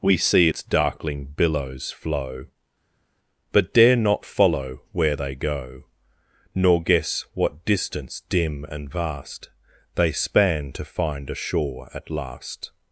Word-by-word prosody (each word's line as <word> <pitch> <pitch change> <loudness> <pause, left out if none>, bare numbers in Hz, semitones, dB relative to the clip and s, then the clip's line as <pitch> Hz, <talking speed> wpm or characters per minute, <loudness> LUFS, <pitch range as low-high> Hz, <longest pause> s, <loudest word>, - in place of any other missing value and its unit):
We 95 - +4
see 85 0 +5
its 80 - 0
darkling 70 -2 -1
billows 70 -5 -1
flow, 65 -4 -5 1.0
But 100 -4 +3
dare 120 +2 +8
not 105 -3 +1
follow 70 -10 +1
where 80 -4 +1
they 70 -1 -4
go, 65 -2 -5 0.7
Nor 90 -2 +4
guess 85 0 +2
what 75 +4 -2
distance 105 -3 -2
dim 80 -5 0
and 75 -2 -9
vast 75 -4 -6 0.5
They - - +3
span 80 -9 +2
to - - -6
find 70 -3 -4
a - - -3
shore 70 -4 -3
at - - -10
last. 65 -1 -7
75 Hz, 130 wpm, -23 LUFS, 70-85 Hz, 1.0 s, dare